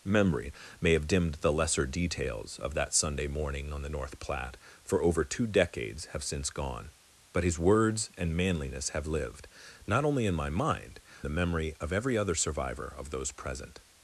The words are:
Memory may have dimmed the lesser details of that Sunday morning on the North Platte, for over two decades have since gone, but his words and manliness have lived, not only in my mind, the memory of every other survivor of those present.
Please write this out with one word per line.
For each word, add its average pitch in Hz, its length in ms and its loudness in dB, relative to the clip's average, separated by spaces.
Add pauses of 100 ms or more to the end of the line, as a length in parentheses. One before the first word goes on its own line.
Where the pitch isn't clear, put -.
Memory 90 480 4 (280)
may 85 140 6
have 76 120 4
dimmed 85 300 2
the 78 180 2
lesser 78 320 2
details 65 720 -2
of 67 160 -6
that 73 200 -2
Sunday 73 340 2
morning 71 440 -4
on 71 120 -6
the 69 60 -6
North 67 280 -6
Platte, 64 400 -6 (260)
for 92 200 2
over 82 200 4
two 120 220 0
decades 82 600 2
have - 180 -8
since 71 260 -4
gone, 65 400 -6 (440)
but 87 100 2
his 87 160 2
words 110 580 4
and 82 180 0
manliness 76 540 0
have 76 160 -4
lived, 76 420 -4 (380)
not 120 180 2
only 143 220 2
in 95 80 2
my 73 160 0
mind, 90 520 -2 (240)
the 71 40 -2
memory 80 520 0
of 76 120 -4
every 117 240 0
other 101 200 2
survivor 65 600 -2
of 69 140 -10
those 67 220 -4
present. - 480 -10 (220)